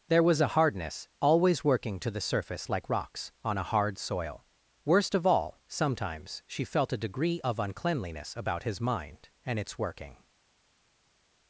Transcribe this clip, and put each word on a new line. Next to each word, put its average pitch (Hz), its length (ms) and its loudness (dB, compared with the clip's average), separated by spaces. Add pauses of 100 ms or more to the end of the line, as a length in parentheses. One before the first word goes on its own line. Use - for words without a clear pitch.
There 165 140 6
was 165 180 6
a 135 60 4
hardness, 101 600 0 (140)
always 170 420 4
working 120 380 2
to 113 100 -2
the 98 100 -4
surface - 480 -4
like 95 200 -2
rocks - 420 -4 (120)
on 104 140 -2
a 95 140 -4
hard 104 260 2
soil. 85 460 -6 (400)
Worst 190 320 4
of 170 100 0
all, 107 420 2
sometimes 95 800 -4
she - 180 -6
felt 143 280 -2
a 123 40 -4
degree 127 460 -2
of 117 160 -2
uncleanliness 98 760 -4
about 95 280 -4
his 104 180 -4
mind 87 480 -4 (160)
and 117 140 -2
its - 180 -8
working. 80 460 -8 (1300)